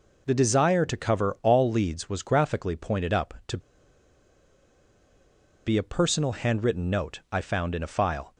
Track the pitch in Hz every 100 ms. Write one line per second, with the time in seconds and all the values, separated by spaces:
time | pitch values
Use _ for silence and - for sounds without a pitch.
0 | _ _ - 127 120 135 156 180 160 -
1 | - 107 98 - 110 123 127 113 92 80
2 | - 98 - 139 151 104 95 82 - 101
3 | 87 98 78 - - 92 _ _ _ _
4 | _ _ _ _ _ _ _ _ _ _
5 | _ _ _ _ _ _ - 107 - -
6 | 170 - 143 113 120 113 117 87 87 98
7 | 76 - _ 95 - 98 87 85 82 -
8 | 95 73 67